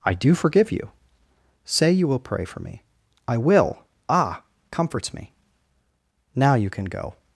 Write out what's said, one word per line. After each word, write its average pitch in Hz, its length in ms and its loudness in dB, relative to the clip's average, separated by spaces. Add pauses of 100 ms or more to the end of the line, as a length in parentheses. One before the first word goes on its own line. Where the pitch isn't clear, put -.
"I 98 100 0
do 127 200 4
forgive 190 380 2
you." - 200 -6 (720)
"Say - 280 2
you 180 160 2
will 135 120 0
pray 98 260 -6
for - 140 -16
me." - 240 -14 (440)
"I 117 100 0
will." 151 460 2 (260)
"Ah! 156 340 0 (280)
comforts - 420 -4
me! - 200 -16 (1000)
Now 135 200 4
you 104 140 0
can 98 160 -8
go." - 300 -10 (200)